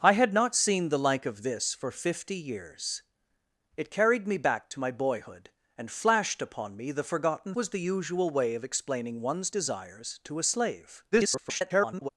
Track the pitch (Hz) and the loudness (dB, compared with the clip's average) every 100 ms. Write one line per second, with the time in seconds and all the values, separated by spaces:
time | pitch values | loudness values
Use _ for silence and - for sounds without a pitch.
0 | 185 202 247 202 240 - - 190 170 143 | 6 6 4 4 2 2 2 2 2 2
1 | 139 135 135 107 120 107 - - 131 - | 4 2 -2 -4 -4 -2 -4 -4 -6 -2
2 | 175 170 - 196 147 107 85 71 - - | -4 -4 -6 -8 -6 -8 -8 -8 -8 -8
3 | _ _ _ _ _ _ _ - 151 - | _ _ _ _ _ _ _ -8 -4 4
4 | 220 240 196 190 139 110 _ 139 131 117 | 4 4 0 0 2 0 _ -4 -4 0
5 | 135 113 - 90 - _ _ - 117 - | 0 0 -6 -18 -20 _ _ -12 -10 0
6 | 220 220 190 - 127 - 104 101 131 143 | 4 4 2 -4 -6 -6 -8 -6 -6 -4
7 | 139 165 160 156 196 190 208 196 175 190 | -2 0 0 0 -4 -4 -4 -2 -2 -2
8 | 156 175 180 139 120 117 127 - - 127 | -2 0 2 2 2 -2 -4 -6 -2 -4
9 | 117 117 120 170 190 208 139 101 92 101 | -4 -4 -4 -2 -2 -2 -2 -4 -8 -14
10 | 117 - - 151 156 240 226 92 - - | -14 -14 -8 -2 -2 0 -2 -4 -14 -20
11 | _ 214 202 - - - 185 190 214 190 | _ 4 4 0 -4 -4 2 2 2 -2
12 | 139 | -8